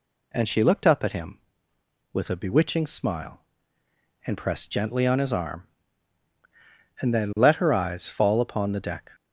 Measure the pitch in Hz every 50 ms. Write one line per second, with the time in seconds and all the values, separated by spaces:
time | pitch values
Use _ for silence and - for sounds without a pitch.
0 | _ _ _ _ _ _ - 127 113 - - 147 120 147 196 - - 170 147 -
1 | - 101 - 90 80 82 - _ _ _ _ _ _ _ _ _ _ _ _ _
2 | _ _ _ 95 101 - 92 92 - 92 101 147 160 - - 165 160 - - -
3 | - 110 87 80 69 - - - _ _ _ _ _ _ _ _ _ _ _ _
4 | _ _ _ _ - - 107 - - 95 85 - - - - - 104 110 117 127
5 | 127 127 127 135 139 131 131 90 85 78 80 87 - _ _ _ _ _ _ _
6 | _ _ _ _ _ _ _ _ _ _ _ - - - - _ _ _ _ -
7 | - 123 117 113 107 104 101 107 117 143 160 - 180 160 123 98 90 90 90 90
8 | - - - - 107 101 107 117 120 - - 110 101 101 101 101 - 90 87 87
9 | _ - - _ _ _